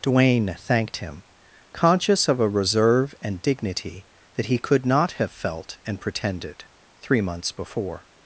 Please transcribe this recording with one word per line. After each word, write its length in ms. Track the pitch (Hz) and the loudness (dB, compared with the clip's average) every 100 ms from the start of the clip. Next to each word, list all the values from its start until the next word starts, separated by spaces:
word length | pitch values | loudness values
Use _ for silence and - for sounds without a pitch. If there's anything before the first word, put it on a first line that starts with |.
Duane 540 | 139 127 131 123 101 82 | 4 4 6 4 0 -4
thanked 400 | - 120 110 - | 0 0 0 -8
him, 260 | 87 73 - _ _ - _ | -10 -12 -20 _ _ -20 _
conscious 540 | - 170 185 - 196 - | 2 4 4 2 2 2
of 120 | 127 | 2
a 100 | 107 | 2
reserve 640 | 101 98 110 113 123 139 - | 2 2 4 4 4 0 -6
and 200 | 110 92 | -8 -2
dignity 680 | - 131 104 92 - 92 - _ _ | -2 -2 -4 -6 -8 -14 -18 _ _
that 120 | - 110 | -6 -2
he 100 | 123 | -2
could 280 | - 139 | 2 2
not 280 | 127 135 170 | 4 2 2
have 180 | - 101 | -2 -4
felt 460 | - 92 82 - - | -2 -6 -6 -12 -12
and 160 | - 101 | -8 -4
pretended 640 | - - 104 90 82 - - _ _ _ | -6 -4 -4 -4 -10 -14 -20 _ _ _
three 240 | - 127 | 0 0
months 300 | 98 85 - | 0 -6 -8
before. 560 | - 87 - 95 78 _ _ | -8 -8 -6 -6 -8 _ _